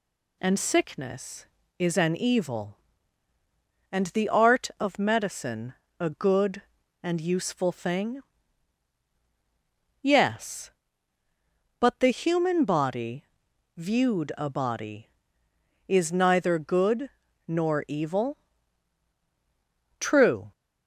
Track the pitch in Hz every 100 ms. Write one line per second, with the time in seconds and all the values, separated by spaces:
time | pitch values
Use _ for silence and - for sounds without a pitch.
0 | _ _ _ _ 185 190 - 339 - -
1 | 127 - - - - _ _ _ 175 180
2 | 160 165 247 247 147 117 104 - _ _
3 | _ _ _ _ _ _ _ _ _ 190
4 | 185 220 214 208 226 247 - - 208 -
5 | 202 226 202 - 127 110 117 - _ _
6 | 170 151 196 190 202 190 _ _ _ _
7 | 180 170 160 185 - - 180 - 185 180
8 | 214 269 _ _ _ _ _ _ _ _
9 | _ _ _ _ _ _ _ _ _ _
10 | 269 277 143 110 - - - _ _ _
11 | _ _ _ _ _ _ _ _ 240 -
12 | 254 - 330 349 359 349 220 165 135 123
13 | 117 131 _ _ _ _ _ - 170 233
14 | 254 196 147 - 147 139 131 113 107 104
15 | - _ _ _ _ _ _ _ - 190
16 | 160 180 185 180 175 170 147 180 196 233
17 | 269 _ _ _ - 165 160 151 - 147
18 | 156 185 254 302 _ _ _ _ _ _
19 | _ _ _ _ _ _ _ _ _ _
20 | - 294 220 110 101 _ _ _